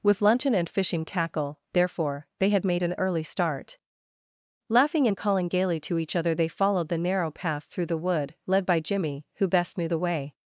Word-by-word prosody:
With 205 -1 +4
luncheon 235 +5 +4
and 175 -3 +1
fishing 175 -3 0
tackle, 160 -4 -2
therefore, 160 -5 0
they 195 - +4
had 200 -2 +2
made 175 -1 +1
an 175 0 0
early 185 -4 0
start. - - -3 0.9
Laughing 265 +4 +4
and 205 -4 +2
calling 195 -3 +1
gaily 180 -2 0
to 170 +3 -2
each 165 0 -1
other 170 -1 +2
they 165 0 +1
followed 185 -1 0
the 170 - 0
narrow 175 -1 0
path 150 -2 -4
through 175 - -3
the 165 -1 -1
wood, 160 -3 -2
led 190 +1 +2
by 175 -3 +3
Jimmy, 155 -4 -2
who 195 - +1
best 175 0 +1
knew 170 -2 -1
the 165 -1 -1
way. 160 -5 -2
175 Hz, 200 wpm, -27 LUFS, 160-195 Hz, 0.9 s, With